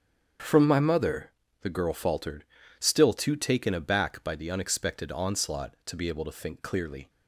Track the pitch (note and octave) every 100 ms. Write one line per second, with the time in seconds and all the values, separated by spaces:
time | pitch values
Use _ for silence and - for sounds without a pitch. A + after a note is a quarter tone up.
0 | _ _ _ _ - D#3 D3 C#3 D3+ E3+
1 | E2+ - - _ _ _ G2+ E2 E2+ -
2 | F2+ D2+ - D2 - - - - - -
3 | C#3+ G2+ - D3 - B2+ A2+ F2 D2+ G2+
4 | E2 - - D#2 D#2+ F#2 F#2 - F2+ -
5 | D2 C#2+ F#2 G2+ - D2 C2 _ - E2+
6 | E2+ D2+ D2+ - E2 D2 - G2 E2 C2+
7 | - _